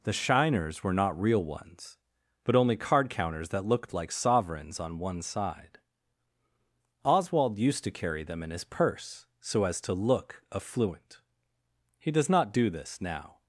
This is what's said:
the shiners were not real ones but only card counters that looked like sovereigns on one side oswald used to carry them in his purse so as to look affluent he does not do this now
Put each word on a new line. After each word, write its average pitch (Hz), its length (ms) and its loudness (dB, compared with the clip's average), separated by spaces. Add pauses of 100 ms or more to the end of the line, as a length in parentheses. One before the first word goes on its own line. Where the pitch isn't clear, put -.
the 151 100 -2
shiners 127 680 2
were 95 100 0
not 95 260 2
real 107 240 2
ones 78 540 -12 (460)
but 120 120 2
only 123 200 6
card 139 340 2
counters 82 400 -4
that 98 160 -4
looked 117 280 0
like 82 180 -4
sovereigns 82 680 0
on 82 200 -6
one 90 220 -4
side - 580 -6 (1200)
oswald 143 540 2
used 131 260 0
to 95 80 -4
carry 78 320 -4
them 82 200 -6
in 80 60 -8
his 85 140 -8
purse - 600 -2 (140)
so - 240 0
as 90 180 -2
to 95 120 -4
look 110 580 0
affluent - 720 -4 (760)
he - 140 -6
does 151 180 2
not 147 240 4
do 120 160 4
this 78 320 -10
now 82 360 -8 (100)